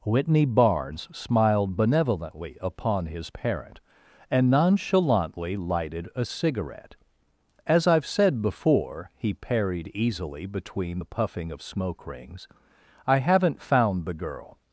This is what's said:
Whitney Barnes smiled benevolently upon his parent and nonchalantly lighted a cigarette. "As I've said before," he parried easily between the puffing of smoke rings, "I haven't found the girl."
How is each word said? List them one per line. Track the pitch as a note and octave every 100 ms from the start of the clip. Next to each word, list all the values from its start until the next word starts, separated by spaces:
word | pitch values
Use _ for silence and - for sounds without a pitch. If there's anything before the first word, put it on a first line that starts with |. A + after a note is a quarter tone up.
Whitney | G#2+ A#2+ D#3+ D#3
Barnes | D3 A2+ A#2 E2 C2+ D#2 -
smiled | - - A#2 A2 G#2 G2 F2+
benevolently | A2 D3+ C#3+ F#2 D#2+ D#2 F2 -
upon | F#2 - A2+ G2
his | E2 E2 D#2+
parent | - A#2+ F2 - - _ _ _ _ _
and | C3 B2+
nonchalantly | C3+ F3 G3 - F#3+ E3 G#2+ D#2+ - E2+ G2+
lighted | F2 E2+ D#2+ E2 F2
a | -
cigarette. | A#2+ - E3 A#2 D2 A1 - - _ _ _ _ _ _ -
"As | E3+ F3
I've | D#3+ -
said | - G3+ B2+
before," | G#2 - D#3+ B2+ C2 D2+ F#2+ _
he | A2
parried | F#2+ - A#2+ G2 F2+ D#2+
easily | G2+ A#2 F#2 E2 C#2+ G2
between | G2+ - - F2 F2
the |
puffing | E2+ - G#2+ - E2
of | D#2+
smoke | - G#2 F#2 E2+ -
rings, | C#2 - F2+ - _ _ _ _ _ -
"I | C3+
haven't | C3 F#3 F3+ -
found | - C3 A2+ F#2
the | E2
girl." | D#2+ E2 C2+ - - _